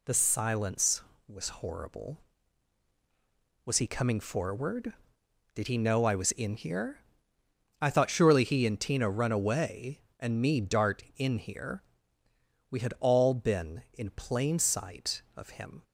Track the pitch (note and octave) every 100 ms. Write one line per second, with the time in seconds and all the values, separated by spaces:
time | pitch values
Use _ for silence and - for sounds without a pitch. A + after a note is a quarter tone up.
0 | - G2+ - - A2 A2 G2+ - - -
1 | - _ - G2+ - - F#2+ E2+ D#2+ -
2 | - D#3 _ _ _ _ _ _ _ _
3 | _ _ _ _ _ _ - - A#2 -
4 | B2 A2 - G2+ F2+ G#2 D3 A#3+ A#3 -
5 | _ _ _ _ _ - G#2 A#2+ A2 A2+
6 | A2+ G2 F#2 - A2 G#2+ - F3 A#3+ C#4+
7 | _ _ _ _ _ _ _ _ D3 D3+
8 | C3 - E3 C#3+ A#2+ C#3 A2+ G2+ - C#3
9 | A2 G2+ A#2 G#2+ G2+ B2+ C3 F2 B2+ D3
10 | _ _ A#2+ A2+ C3 D3 G2 A2 G#2 G2
11 | - - C3+ A2+ - - C3 G3 _ _
12 | _ _ _ _ _ _ _ B2+ B2 -
13 | C3 B2 B2+ B2+ A2+ F#2+ D#2+ E2 - -
14 | G2+ - - A#2+ C#3+ E3 - - F#2 F2+
15 | - - _ - - - G2+ - _